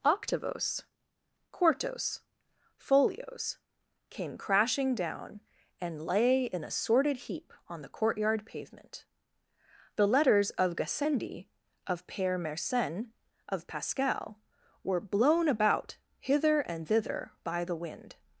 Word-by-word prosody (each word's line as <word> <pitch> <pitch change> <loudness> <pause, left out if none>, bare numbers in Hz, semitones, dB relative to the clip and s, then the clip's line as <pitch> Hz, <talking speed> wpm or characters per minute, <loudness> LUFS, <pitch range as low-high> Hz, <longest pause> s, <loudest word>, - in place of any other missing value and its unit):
Octavos, - - 0 0.7
quartos, 385 - +1 0.5
folios - - +1 0.5
came - - -7
crashing 245 +6 +3
down, 180 +2 -5 0.4
and 165 -3 -6
lay 250 +8 +3
in 180 -8 -4
a - - -9
sordid 270 +4 +3
heap 205 -9 -9
on 170 -3 -9
the 135 - -13
courtyard 220 -1 0
pavement. - - -13 0.9
The 205 - +4
letters 215 -5 +5
of 180 -2 +1
Gassendi, 290 - -2 0.4
of 180 -2 -4
Père 185 -2 -1
Mersenne, 190 - -2 0.4
of - - -4
Pascal, 265 -6 -2 0.4
were 185 -2 0
blown 265 - +3
about 215 -7 +2 0.2
hither 300 +2 +3
and 165 - -6
thither 220 0 0
by 175 0 -2
the 175 0 -3
wind. 165 -1 -10
215 Hz, 110 wpm, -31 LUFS, 180-270 Hz, 0.9 s, letters